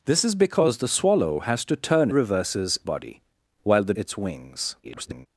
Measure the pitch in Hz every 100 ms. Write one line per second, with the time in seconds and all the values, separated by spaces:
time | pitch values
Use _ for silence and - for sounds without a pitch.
0 | - 156 233 202 190 - 160 - 127 -
1 | 190 202 82 73 - 117 - 151 - 160
2 | 135 139 113 95 90 101 92 - - 73
3 | 58 55 _ _ _ _ 104 104 101 104
4 | 98 - 98 65 65 65 - - - -
5 | - 62 64